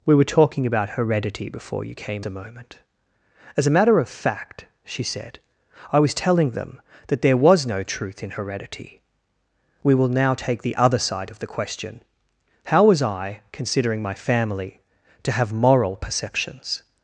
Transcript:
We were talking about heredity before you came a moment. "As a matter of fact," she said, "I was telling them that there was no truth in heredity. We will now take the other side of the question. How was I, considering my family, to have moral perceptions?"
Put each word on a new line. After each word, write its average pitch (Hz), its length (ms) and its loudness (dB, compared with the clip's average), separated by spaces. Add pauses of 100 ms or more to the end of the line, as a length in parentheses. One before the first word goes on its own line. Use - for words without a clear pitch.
We 151 100 6
were 143 240 4
talking 151 260 4
about 110 240 -2
heredity 107 600 -4
before 107 360 -8
you 117 80 -12
came 104 340 -10
a 95 100 -8
moment. 113 440 -16 (760)
"As 139 100 2
a 143 100 4
matter 214 240 6
of 123 100 -2
fact," - 560 -8 (180)
she - 180 -10
said, - 380 -10 (500)
"I 151 100 4
was 147 140 2
telling 175 380 2
them 104 300 -10 (260)
that 135 140 -2
there 135 160 4
was 151 280 6
no 98 160 -2
truth - 400 -8
in 101 100 -10
heredity. - 720 -12 (800)
We 139 120 4
will 131 160 2
now 131 240 0
take 123 280 -4
the 120 140 -4
other 123 240 4
side 98 300 -6
of 104 100 -20
the 107 80 -10
question. 104 540 -10 (640)
How 175 180 4
was 185 180 6
I, 101 420 -6 (100)
considering 117 480 -2
my 98 120 -4
family, 107 680 -4 (420)
to 135 80 -2
have 110 220 -2
moral 113 420 4
perceptions?" - 880 -8 (200)